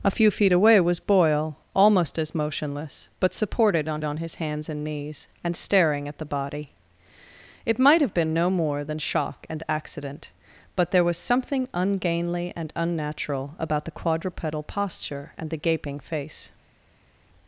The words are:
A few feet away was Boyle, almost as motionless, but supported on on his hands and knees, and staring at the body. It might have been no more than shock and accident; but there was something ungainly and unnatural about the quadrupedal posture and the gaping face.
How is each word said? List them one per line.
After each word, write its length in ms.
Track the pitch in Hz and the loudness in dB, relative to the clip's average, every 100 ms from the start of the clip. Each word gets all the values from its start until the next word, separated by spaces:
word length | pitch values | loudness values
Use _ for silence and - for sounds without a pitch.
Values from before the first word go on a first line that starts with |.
A 80 | 202 | -2
few 200 | - 214 | 4 2
feet 200 | - 202 | 4 4
away 280 | 180 220 214 | 6 6 6
was 200 | 170 175 | 6 0
Boyle, 600 | - 196 160 151 156 147 _ | 2 4 6 2 -2 -8 _
almost 420 | - 208 202 165 - | 4 6 6 2 -2
as 160 | 156 | -2
motionless, 720 | 156 151 - 147 143 156 - - _ | -2 -2 -4 -6 -6 -8 -10 -12 _
but 160 | 185 | 0
supported 520 | - 208 - 220 170 151 | 0 -2 2 2 2 -2
on 140 | 151 | -2
on 140 | 151 151 | -2 -4
his 200 | 165 - | -6 -4
hands 300 | 156 151 151 | -4 -4 -4
and 160 | 151 | -6
knees, 460 | 151 147 147 156 - _ | -4 -6 -6 -10 -14 _
and 100 | 175 | -4
staring 540 | 170 - 196 165 147 143 | -2 2 4 4 0 -4
at 80 | - | -8
the 80 | |
body. 460 | 151 143 139 147 151 _ _ _ _ - - - - - - | -4 -4 -4 -6 -10 _ _ _ _ -20 -20 -20 -20 -8 -4
It 120 | 226 | 4
might 220 | 262 330 | 6 6
have 140 | 254 | 4
been 180 | 175 160 | 2 2
no 160 | 160 180 | 2 2
more 340 | 185 156 143 | 2 0 -2
than 160 | 147 156 | -4 -6
shock 460 | - 160 143 - - | -2 -2 -4 -8 -8
and 120 | 156 - | -8 -4
accident; 600 | 151 - - 139 143 - _ _ - - | -4 -4 -8 -8 -10 -14 _ _ -20 -8
but 160 | - 175 | -2 2
there 140 | 180 | 4
was 140 | 175 170 | 2 0
something 500 | - 247 - 269 254 | 0 0 0 -4 -2
ungainly 760 | 175 190 196 175 170 170 175 175 - | -2 0 0 0 -2 -2 -4 -4 -6
and 160 | 160 | -6
unnatural 800 | - 170 165 151 156 - 139 139 147 | -2 -2 -2 -4 -6 -6 -4 -6 -6
about 260 | 151 151 | -2 -2
the 60 | 160 | -4
quadrupedal 720 | - 170 165 185 - 160 151 | -6 -2 -2 -2 -6 -4 -6
posture 720 | 151 - 202 - - 143 147 - | -6 -4 -4 -4 -8 -8 -10 -10
and 140 | 156 | -6
the 80 | 156 | -2
gaping 400 | 160 160 147 139 | 0 0 -2 -8
face. 520 | - 156 143 - - _ _ _ _ _ _ _ _ _ | -6 -6 -6 -8 -10 _ _ _ _ _ _ _ _ _